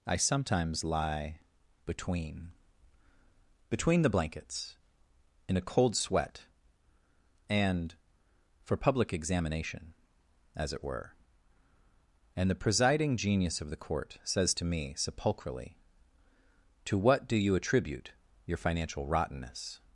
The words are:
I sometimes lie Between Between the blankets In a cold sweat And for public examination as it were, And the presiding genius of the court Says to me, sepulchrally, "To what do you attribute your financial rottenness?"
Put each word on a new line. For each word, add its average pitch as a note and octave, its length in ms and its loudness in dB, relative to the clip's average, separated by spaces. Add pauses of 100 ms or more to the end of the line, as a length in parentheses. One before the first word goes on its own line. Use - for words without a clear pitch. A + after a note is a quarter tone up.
I F2 80 2
sometimes F2 680 0
lie D#2 580 -2 (440)
Between E2 680 -6 (1160)
Between E3 320 2
the D3+ 80 6
blankets - 680 -2 (720)
In F#2 80 2
a F2+ 60 4
cold B2 340 4
sweat - 500 -2 (1000)
And F#2+ 460 2 (720)
for G2+ 140 0
public C3 360 2
examination D#2+ 800 -2 (640)
as D2+ 180 -4
it C#2 100 -8
were, B1+ 300 -8 (1200)
And F#2 140 2
the F#2 60 2
presiding B2+ 600 2
genius G2 460 2
of D2+ 80 -8
the D#2 80 -6
court - 460 -6
Says - 320 0
to F2 100 -4
me, D#2+ 320 -2
sepulchrally, - 760 -4 (1120)
"To G#2 120 0
what A2+ 300 4
do A#2+ 80 0
you G2+ 180 4
attribute F2 600 0 (340)
your E2+ 100 -2
financial E2 480 -2
rottenness?" C#2 760 -4 (140)